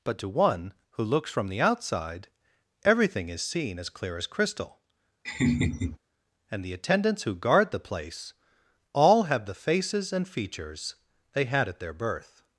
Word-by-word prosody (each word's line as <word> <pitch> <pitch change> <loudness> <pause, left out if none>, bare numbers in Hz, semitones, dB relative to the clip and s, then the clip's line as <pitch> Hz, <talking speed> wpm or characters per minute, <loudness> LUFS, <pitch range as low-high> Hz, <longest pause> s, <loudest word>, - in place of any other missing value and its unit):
But - - -3
to 100 - -6
one 95 0 +2 0.2
who 115 - -4
looks 150 +8 0
from 100 - -2
the 95 +8 -4
outside 165 - 0 0.6
everything 200 - +4
is 85 -1 -5
seen 140 - -3
as 90 -1 -7
clear 90 -3 -8
as 85 - -3
crystal, 210 - -3 1.7
and 100 -4 -6
the 90 0 -7
attendants 200 - +2
who 110 -4 -3
guard 85 - +5
the - - -4
place - - -9 0.6
all 205 +11 +8
have 105 - 0
the 100 - -8
faces 185 - 0
and 185 -1 -1
features 80 - -7 0.4
they 140 0 +2
had 135 -2 +2
at 90 - -9
their 80 - -9
birth. 115 +7 -6
115 Hz, 155 wpm, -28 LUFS, -, 1.7 s, all